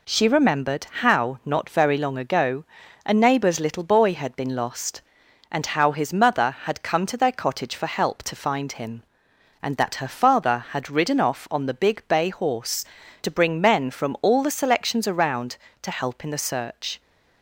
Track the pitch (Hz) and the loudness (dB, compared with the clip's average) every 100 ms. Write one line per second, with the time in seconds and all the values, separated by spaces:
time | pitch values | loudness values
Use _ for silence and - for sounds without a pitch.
0 | - - 220 294 254 139 135 139 - - | -4 0 4 4 4 2 -2 -6 -8 0
1 | 240 170 120 131 - 147 - - 151 143 | 2 4 2 -4 -2 -2 0 2 2 2
2 | 143 131 127 180 131 131 - - - - | -2 -4 0 0 2 -2 -10 -20 -20 -12
3 | - 214 233 262 202 160 156 185 165 214 | 0 4 6 6 2 2 -2 -4 2 4
4 | 214 165 135 - 131 127 120 - - - | 4 0 -6 -4 -4 -2 -4 -6 -10 -10
5 | _ _ _ _ _ 165 - 151 147 147 | _ _ _ _ _ -6 -4 2 2 2
6 | 147 180 240 233 120 - - 151 - 165 | -4 2 2 4 -2 -2 -8 -6 -2 -2
7 | 190 240 254 - 139 - 127 - 165 - | -2 0 0 0 -4 -4 -10 -6 -6 -2
8 | 170 - - - 147 139 143 - 113 117 | -2 -2 -12 -6 -4 -4 -6 -8 -10 -12
9 | _ _ _ _ _ _ - 147 127 - | _ _ _ _ _ _ -6 -2 -2 -2
10 | 135 - 254 262 131 120 - 143 131 143 | -10 2 4 4 0 -2 -4 -8 -2 -2
11 | 170 277 160 139 - 151 135 127 196 220 | 0 2 0 -2 -6 -4 -4 0 0 0
12 | _ 160 175 - 165 117 - - - - | _ 0 0 -2 -4 -4 -6 -8 -8 -18
13 | - - 190 160 165 165 202 190 131 - | -20 -8 -6 2 2 4 4 4 -2 -4
14 | 143 - 196 254 277 - 262 240 - 233 | -4 0 2 4 2 -2 0 0 0 -2
15 | 214 175 156 123 123 - - _ - - | -2 0 0 0 -6 -12 -20 _ -10 -4
16 | 127 - 151 147 - 131 117 - - - | -6 -6 -8 -6 -4 -6 -6 -10 -10 -10
17 | _ _ _ _ | _ _ _ _